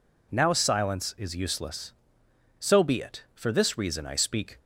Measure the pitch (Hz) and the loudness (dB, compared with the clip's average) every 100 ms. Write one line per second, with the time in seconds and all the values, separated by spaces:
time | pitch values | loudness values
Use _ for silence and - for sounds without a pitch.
0 | _ _ _ 110 160 170 - 104 101 95 | _ _ _ 2 2 4 2 2 2 0
1 | - - 98 87 92 - 76 - - _ | -6 -8 -8 -4 -4 -4 -6 -10 -14 _
2 | _ _ _ _ _ _ - 202 151 117 | _ _ _ _ _ _ 4 4 6 0
3 | - - - _ 120 113 208 - 95 78 | -4 -16 -20 _ -2 2 0 0 -4 -4
4 | 69 69 - 113 95 - | -6 -4 -2 -2 -6 -12